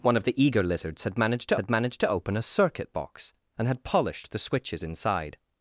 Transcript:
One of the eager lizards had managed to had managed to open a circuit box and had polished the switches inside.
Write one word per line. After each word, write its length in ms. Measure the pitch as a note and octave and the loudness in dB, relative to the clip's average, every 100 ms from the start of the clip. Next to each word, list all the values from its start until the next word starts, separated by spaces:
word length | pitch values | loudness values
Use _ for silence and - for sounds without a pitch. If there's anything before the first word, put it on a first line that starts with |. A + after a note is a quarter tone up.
One 160 | B2 A#2+ | 4 4
of 60 | |
the 100 | B2+ B2 | 2 4
eager 220 | C#3+ A#2 | 4 4
lizards 400 | F2+ E2+ E2 D#2+ | 2 0 -2 -4
had 120 | G#2 | -4
managed 320 | G2 A2 A#2+ - | 0 0 0 0
to 100 | G#3 | -2
had 120 | G2+ | 2
managed 320 | A2+ B2 - | 0 0 0
to 100 | - | 0
open 260 | F#2 - G#2 | 0 0 -4
a 60 | |
circuit 500 | - - F#3 - - | 0 2 2 0 -8
box 400 | - C#2+ - - _ _ - | -8 -8 -10 -12 _ _ -2
and 120 | A#2 | -2
had 140 | C3 | -2
polished 480 | - F#3+ A2 - - | 0 0 0 -6 -10
the 80 | G#2+ | -8
switches 440 | - C3 - D#2+ | -2 -2 -2 -6
inside. 540 | D#2+ D#2+ A2 F#2 D2+ - _ _ | -6 -4 -2 -2 -4 -12 _ _